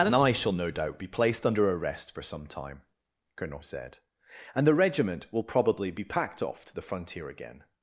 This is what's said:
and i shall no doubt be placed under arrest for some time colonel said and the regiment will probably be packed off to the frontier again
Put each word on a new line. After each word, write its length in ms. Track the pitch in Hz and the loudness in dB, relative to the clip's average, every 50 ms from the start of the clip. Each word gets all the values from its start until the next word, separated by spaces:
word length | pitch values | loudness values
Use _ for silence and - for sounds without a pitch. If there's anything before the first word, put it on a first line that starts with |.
| 180 | 2
and 100 | 110 120 | 4 4
i 160 | 127 139 131 | 6 6 6
shall 200 | 117 - - 110 | 4 4 2 2
no 200 | 95 90 87 85 | 0 0 -2 -2
doubt 260 | 73 80 78 76 71 | -2 -2 -4 -4 -4
be 80 | - 95 | -8 -12
placed 400 | 92 - - 117 117 113 - - | -8 0 2 2 2 2 2 0
under 240 | 120 110 107 104 98 | 2 4 4 4 4
arrest 420 | 90 85 80 73 73 - - - | 2 0 -2 -4 -4 -4 -8 -8
for 120 | - 78 - | -8 -6 -6
some 240 | - - 78 76 | -6 -6 -6 -10
time 340 | 76 - 76 69 69 69 71 _ _ _ _ _ _ _ _ _ _ _ | -12 -12 -10 -10 -10 -12 -14 _ _ _ _ _ _ _ _ _ _ _
colonel 240 | - 92 80 71 69 | -10 -8 -8 -8 -8
said 360 | - - - 67 62 62 - _ _ _ _ _ _ _ - - - - | -8 -8 -8 -8 -10 -12 -16 _ _ _ _ _ _ _ -20 -20 -20 -6
and 140 | - 127 143 | -2 4 4
the 80 | 151 151 | 6 6
regiment 580 | 156 185 190 185 160 123 95 87 104 - _ | 6 4 4 4 2 0 0 0 -4 -8 _
will 120 | - 113 110 | -2 -2 -2
probably 480 | - - 127 117 113 104 - 101 92 | 2 2 4 4 4 2 2 -2 -4
be 100 | 85 101 | -4 -6
packed 400 | 101 - - 175 151 - - - | -8 -4 -2 -2 -2 -2 -4 -6
off 220 | - 69 - - - | -6 -6 -6 -12 -16
to 100 | - - | -12 -12
the 80 | 85 | -12
frontier 460 | - - 101 92 87 - - 87 78 69 | -8 -6 -8 -8 -8 -10 -10 -10 -10 -12
again 340 | 71 - 65 58 62 69 - _ _ _ | -12 -12 -14 -16 -16 -20 -20 _ _ _